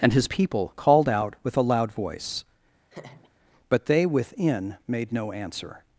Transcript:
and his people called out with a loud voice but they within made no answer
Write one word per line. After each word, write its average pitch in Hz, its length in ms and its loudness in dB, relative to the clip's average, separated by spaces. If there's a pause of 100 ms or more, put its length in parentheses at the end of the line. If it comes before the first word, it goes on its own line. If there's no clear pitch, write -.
and 117 120 4
his 131 140 4
people 117 520 -2
called 147 320 6
out 104 340 -2
with - 140 -2
a 135 40 4
loud 117 300 0
voice - 560 -8 (1200)
but 123 160 0
they 165 200 2
within 127 720 -2 (100)
made 117 240 -4
no 110 220 -4
answer 90 500 -12 (160)